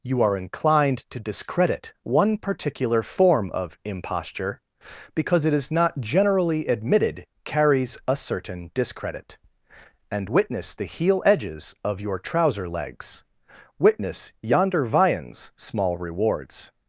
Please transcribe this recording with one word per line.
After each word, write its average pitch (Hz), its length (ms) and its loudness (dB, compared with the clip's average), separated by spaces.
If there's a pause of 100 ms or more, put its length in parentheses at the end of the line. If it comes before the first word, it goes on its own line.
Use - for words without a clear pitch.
You 123 200 2
are 101 120 4
inclined 139 760 2
to 127 80 -8
discredit - 720 -2 (100)
one 202 340 2
particular 127 680 0
form 147 480 4
of 92 320 -4
Imposture, 95 800 -6 (520)
because 165 300 2
it 156 80 2
is 143 180 0
not 165 300 0
generally 170 680 2
admitted 110 580 0 (180)
carries 139 540 2 (100)
a 135 80 2
certain 90 580 -6
discredit, - 640 -4 (720)
and 101 200 -4
witness 123 480 0
the 101 120 -6
heel 185 400 0
edges 110 500 0 (100)
of 98 160 -2
your 98 180 -4
trouser 123 480 0
legs, 78 560 -8 (560)
witness 143 600 0
yonder 156 440 2
viands 113 720 0
small 92 420 -2
rewards." 87 760 -4 (160)